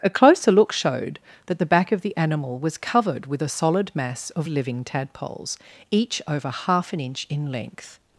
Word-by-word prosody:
A 195 - +4
closer 260 - +8
look 210 +2 +6
showed - - -2 0.3
that 180 -2 -4
the 180 - +2
back 175 +2 +4
of 215 -4 +1
the 205 +1 -5
animal 150 -6 -1
was 160 +4 -3
covered 215 - 0
with 145 +1 -5
a 155 - -1
solid 185 +8 +1
mass 125 -4 -5
of 165 -1 -4
living 130 -5 -3
tadpoles, 135 +1 -7 0.3
each 215 +3 +1
over 145 -3 -3
half 180 +8 0
an 175 - -3
inch 130 -1 -6
in 145 -1 -4
length. 120 -4 -10
160 Hz, 190 wpm, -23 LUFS, 135-185 Hz, 0.3 s, closer